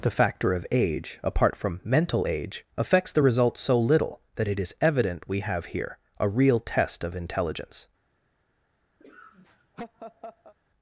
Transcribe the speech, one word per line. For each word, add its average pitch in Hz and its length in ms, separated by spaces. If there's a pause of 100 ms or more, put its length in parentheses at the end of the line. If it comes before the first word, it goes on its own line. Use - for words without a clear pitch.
The 113 100
factor 107 400
of 90 200
age, 104 500
apart - 340
from 87 280
mental 123 420
age, 82 400 (120)
affects 185 360
the 151 100
results 123 400
so 123 180
little 127 400 (160)
that - 140
it 98 100
is 92 220
evident 120 480
we 98 100
have 98 280
here - 320 (200)
a - 80
real 120 320
test - 460
of 85 100
intelligence. 85 720 (3000)